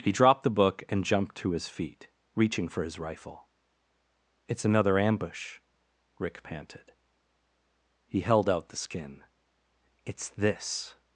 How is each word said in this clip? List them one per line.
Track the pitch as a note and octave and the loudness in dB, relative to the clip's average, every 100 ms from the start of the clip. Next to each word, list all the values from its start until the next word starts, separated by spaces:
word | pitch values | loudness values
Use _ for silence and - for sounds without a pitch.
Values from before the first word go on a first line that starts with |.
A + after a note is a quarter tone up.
He | G#2 | -2
dropped | G2 B2+ C3+ | 6 6 6
the | B2+ | 2
book | G#2 G2 - - | 4 4 2 -4
and | G2+ | -4
jumped | F2+ G2+ F#2+ - | 0 0 0 -4
to | F#2+ | -4
his | E2 - | -4 -6
feet, | - E2+ - - _ _ | -8 -8 -10 -20 _ _
reaching | - A2 A2 E2+ | 0 0 0 -4
for | - | -6
his | E2 D#2+ | -8 -8
rifle. | D#2+ D#2+ - D#2 _ _ _ _ _ _ _ _ _ _ - | -10 -10 -16 -20 _ _ _ _ _ _ _ _ _ _ -8
"It's | A#2 | -2
another | G#2+ A2 G2 F#2+ | 2 4 4 4
ambush," | G#2+ G#2+ - - - - _ _ _ _ _ _ | 4 0 -4 -10 -16 -18 _ _ _ _ _ _
Rick | F2+ - | -10 -10
panted. | - D#2+ - - - _ _ _ _ _ _ _ _ _ _ _ _ | -14 -14 -14 -20 -20 _ _ _ _ _ _ _ _ _ _ _ _
He | G2 | -4
held | F#2 A2 G2 | 2 2 4
out | F2 - | -2 -4
the | |
skin. | - - F2 C#2+ C#2 _ _ _ _ _ _ _ _ | -12 -10 -10 -12 -18 _ _ _ _ _ _ _ _
"It's | - - - | -14 -12 -14
this. | - G#2 - - - - - _ | -2 -2 0 -8 -10 -12 -20 _